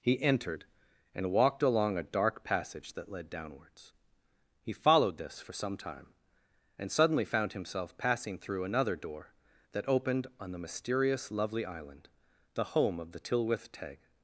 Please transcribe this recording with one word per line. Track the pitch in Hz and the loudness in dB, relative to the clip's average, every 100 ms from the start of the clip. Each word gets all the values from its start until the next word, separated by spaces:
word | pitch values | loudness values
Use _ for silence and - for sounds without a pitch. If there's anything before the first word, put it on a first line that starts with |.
He | - 127 | 2 2
entered, | 151 131 90 78 - _ _ _ _ | 4 2 0 -8 -10 _ _ _ _
and | - 92 | -4 2
walked | 98 131 - | 4 4 4
along | 139 113 104 92 | 4 4 2 0
a | |
dark | 73 98 107 - | -2 2 2 0
passage | - 95 78 78 - | -2 -2 -2 -12 -10
that | - 85 | -12 -8
led | 95 80 | -10 -8
downwards. | 82 78 69 - - - _ _ _ _ _ _ _ | -8 -8 -12 -18 -20 -20 _ _ _ _ _ _ _
He | - | -10
followed | 101 151 160 110 80 | 2 6 6 6 0
this | 78 - | -10 -10
for | - | -12
some | - 101 98 | -6 -6 -4
time, | 85 69 71 _ _ _ _ _ _ - | -8 -10 -14 _ _ _ _ _ _ -10
and | 101 | -4
suddenly | - 160 151 | 2 4 4
found | 104 113 104 | 2 0 0
himself | 101 87 98 87 - | -4 -6 -6 -6 -4
passing | 123 120 - 92 | 0 0 -2 -8
through | - 95 | -4 -2
another | 92 120 117 | 0 0 0
door, | 80 85 76 - _ _ _ _ | -2 -6 -10 -12 _ _ _ _
that | 104 131 | -6 2
opened | 131 131 127 123 - | 2 2 -2 -4 -10
on | 95 | -8
the | 90 | -8
mysterious, | 85 - - 131 135 135 - | -8 -8 -2 0 2 0 -4
lovely | 104 107 113 92 | -2 0 0 -4
island, | 85 73 71 - _ _ _ _ | -8 -12 -14 -20 _ _ _ _
the | - | -4
home | 110 160 120 85 | 0 4 2 2
of | 82 | -6
the | 85 | -10
Tylwyth | - 120 113 113 - | 0 0 2 0 -2
Teg. | - 80 69 _ _ | -12 -12 -12 _ _